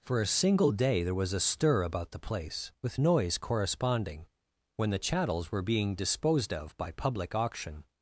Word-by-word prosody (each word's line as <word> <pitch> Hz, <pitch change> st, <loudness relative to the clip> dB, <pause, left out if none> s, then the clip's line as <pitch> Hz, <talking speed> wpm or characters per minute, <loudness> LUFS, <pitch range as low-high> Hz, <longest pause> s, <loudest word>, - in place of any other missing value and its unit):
For 125 Hz, -3 st, -1 dB
a 110 Hz, -, +1 dB
single 190 Hz, -, +5 dB
day 125 Hz, -3 st, +2 dB
there 90 Hz, +2 st, -2 dB
was 95 Hz, -1 st, -1 dB
a 100 Hz, -, -1 dB
stir 145 Hz, -, +4 dB
about 85 Hz, 0 st, -5 dB
the -, -, -12 dB
place, -, -, -6 dB
with 130 Hz, +1 st, -3 dB
noise 145 Hz, -, +3 dB
corresponding, 105 Hz, -5 st, -2 dB, 0.5 s
when 110 Hz, -2 st, 0 dB
the 95 Hz, -, -1 dB
chattels 155 Hz, -, -1 dB
were 100 Hz, -3 st, -2 dB
being 105 Hz, -2 st, 0 dB
disposed 125 Hz, -, +1 dB
of 80 Hz, +1 st, -9 dB
by 90 Hz, -2 st, -6 dB
public 100 Hz, -, -4 dB
auction. 110 Hz, -9 st, -4 dB
105 Hz, 180 wpm, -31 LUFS, 90-130 Hz, 0.5 s, single